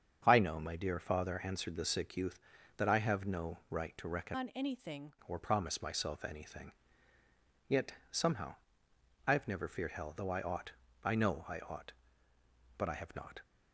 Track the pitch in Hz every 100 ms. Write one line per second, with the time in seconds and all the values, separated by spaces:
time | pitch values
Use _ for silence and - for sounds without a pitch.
0 | _ _ - 120 90 80 80 82 92 87
1 | - 92 92 90 95 95 - 82 78 -
2 | 85 - 92 - - - - - 104 110
3 | 107 101 98 90 82 85 - 80 82 -
4 | 85 85 - - 262 254 277 247 - 143
5 | 147 _ - 87 - 107 80 - 76 -
6 | 80 76 80 78 76 - 78 - _ _
7 | _ - _ _ _ _ _ 135 - -
8 | - - 165 117 71 - _ _ _ _
9 | _ _ - 143 - 90 82 - 82 -
10 | 78 82 98 92 87 87 - - - -
11 | - 110 107 73 - 85 - 78 - -
12 | _ _ _ _ _ _ - - 92 80
13 | 87 - - - - _ _